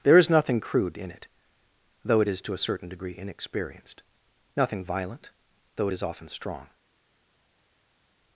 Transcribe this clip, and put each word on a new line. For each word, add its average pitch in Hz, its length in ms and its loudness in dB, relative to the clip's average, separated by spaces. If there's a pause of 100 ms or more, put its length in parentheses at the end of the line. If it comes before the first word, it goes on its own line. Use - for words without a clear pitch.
There 147 140 10
is 170 120 8
nothing 147 300 4
crude 95 380 -2
in 92 140 -10
it, - 160 -20 (760)
though 110 180 4
it 104 80 2
is 95 140 -2
to 104 120 -6
a 90 40 -6
certain 92 300 -4
degree 90 280 -10
inexperienced; - 840 -8 (540)
nothing 113 280 -2
violent, 92 480 -6 (440)
though 104 120 0
it 98 60 0
is 92 100 -4
often 82 260 -8
strong. 78 400 -10 (1700)